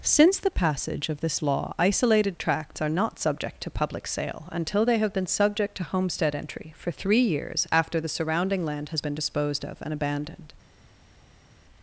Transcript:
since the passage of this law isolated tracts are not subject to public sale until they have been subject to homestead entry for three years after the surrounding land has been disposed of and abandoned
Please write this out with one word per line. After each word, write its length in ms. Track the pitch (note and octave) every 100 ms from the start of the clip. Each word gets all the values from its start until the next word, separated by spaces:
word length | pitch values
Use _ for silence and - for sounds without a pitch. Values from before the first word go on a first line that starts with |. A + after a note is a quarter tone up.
since 360 | - - E4 F#4+
the 100 | F#4+
passage 600 | - E3+ C#3+ - D3 -
of 120 | D3
this 240 | E3 -
law 320 | D3 C#3 D3+ -
isolated 640 | F#3 G3+ A#3+ G#3+ G3+ E3+
tracts 420 | - D3 D3+ -
are 80 | D#3
not 300 | D#3+ A3 -
subject 420 | D#3+ C#3+ - -
to 80 | -
public 360 | - D3+ G2+ -
sale 380 | - C#3+ - D3+
until 320 | E3+ D#3+ G3+
they 140 | A3+ A3+
have 140 | G#3
been 140 | F#3+ F#3
subject 500 | - G#3 G3+ G3+ -
to 60 |
homestead 540 | F3+ F#3 F#3 - D#3 D3
entry 360 | C#3+ - D#3+ -
for 160 | -
three 260 | - F#3+ A3+
years 480 | B3 D3+ - - -
after 260 | E3 D#3+ E3
the 80 | D#3+
surrounding 580 | - D#3 D#3+ F#3+ F#3+
land 260 | D#3+ D3 D3
has 100 | D3+
been 160 | D3+
disposed 500 | D3 - D3+ D3 C#3+
of 140 | C#3+ -
and 140 | D#3
abandoned 580 | D3+ C#3+ D3 D3 E3+ D3 - - - - - - - - - - - - -